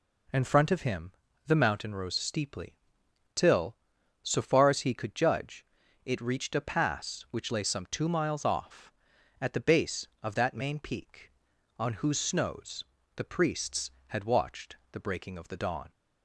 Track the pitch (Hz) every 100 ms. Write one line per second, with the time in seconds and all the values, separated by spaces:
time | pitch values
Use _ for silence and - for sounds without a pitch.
0 | _ _ - 135 123 143 151 185 127 90
1 | 85 _ _ _ - 160 117 104 110 98
2 | 92 - - 160 143 - - _ _ _
3 | _ _ _ - 175 107 82 - _ _
4 | _ _ - - - 135 139 139 135 117
5 | 110 - 160 98 - - _ _ _ _
6 | - 127 120 131 - 147 - 170 135 71
7 | - - - 117 - 110 98 101 90 -
8 | 160 170 156 151 117 85 - - - _
9 | _ _ _ _ 131 127 135 160 92 -
10 | - _ 110 104 127 - 139 147 - 110
11 | - - - _ _ _ _ - 120 107
12 | 151 143 - 175 104 - - - - _
13 | _ - - - 165 87 - - - _
14 | _ 107 104 120 - - - - _ 104
15 | 101 90 - 92 85 90 95 78 67 _
16 | _ _